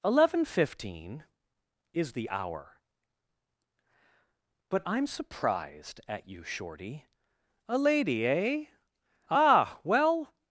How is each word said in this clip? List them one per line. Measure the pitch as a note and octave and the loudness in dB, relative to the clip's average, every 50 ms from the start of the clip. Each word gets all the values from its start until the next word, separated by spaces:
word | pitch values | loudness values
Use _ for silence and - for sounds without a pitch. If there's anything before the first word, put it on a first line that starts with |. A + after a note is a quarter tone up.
| - | 2
Eleven | G3 A#3+ D4 D#4+ E4 - E4+ D#4+ | 4 6 6 6 6 4 0 -2
fifteen | - - F#3 D#3 - - - - G2+ F2 D#2+ D#2+ F2 A2+ D#3 - _ _ _ _ _ _ _ _ _ _ _ _ _ - | 0 2 0 0 0 -2 -12 -12 -10 -10 -10 -12 -12 -12 -14 -14 _ _ _ _ _ _ _ _ _ _ _ _ _ -4
is | E3 E3 C3 - | -4 -4 -2 -4
the | B2 A2 - | -6 -6 -4
hour. | F#2+ G2 F#2+ F2 E2 D2+ D2 - - _ _ _ _ _ _ _ _ _ _ _ _ _ _ _ _ _ _ _ _ _ _ _ _ _ _ _ _ _ _ _ _ _ _ _ _ _ _ _ | -4 -6 -4 -6 -8 -8 -10 -14 -20 _ _ _ _ _ _ _ _ _ _ _ _ _ _ _ _ _ _ _ _ _ _ _ _ _ _ _ _ _ _ _ _ _ _ _ _ _ _ _
But | F#3+ F#3+ - | -2 0 0
I'm | F3 G3+ B3+ C#4 C#4+ | 0 -2 -2 -2 -2
surprised | - - - _ - - - A#2+ G2 F2+ D#2 C#2+ C#2+ D2+ - - - - - | -4 -10 -10 _ -8 -2 0 0 0 0 -4 -10 -14 -16 -18 -18 -18 -18 -10
at | - G#2+ G2+ _ F#2+ | -10 -10 -10 _ -14
you, | F#2+ F2 E2+ | -16 -14 -10
Shorty. | - - - G2 E2+ D#2 D2+ F2+ G#2 C#3 D3+ - _ _ _ _ _ _ _ _ _ _ _ _ | -10 -10 -8 -8 -10 -10 -10 -10 -10 -10 -12 -16 _ _ _ _ _ _ _ _ _ _ _ _
A | - A#3 | -4 -2
lady, | C4+ C#4+ D4 D4+ D4 C4+ E3+ B2 A2 A2+ | 2 2 2 2 2 2 0 0 2 2
eh? | A#2+ C#3 E3+ G3 A#3+ C#4+ D4+ D4+ _ _ _ _ _ _ _ _ _ _ _ _ _ | 2 2 2 0 -2 -4 -4 -6 _ _ _ _ _ _ _ _ _ _ _ _ _
Ah, | - C#4 D#4 D4 B3+ F3+ A#2 - - - | 2 4 6 8 8 6 6 2 -6 -12
well! | _ D3+ G#3 C4 D4+ D#4+ E4 E4 D4+ - _ _ _ _ | _ 0 2 2 4 2 0 0 -4 -10 _ _ _ _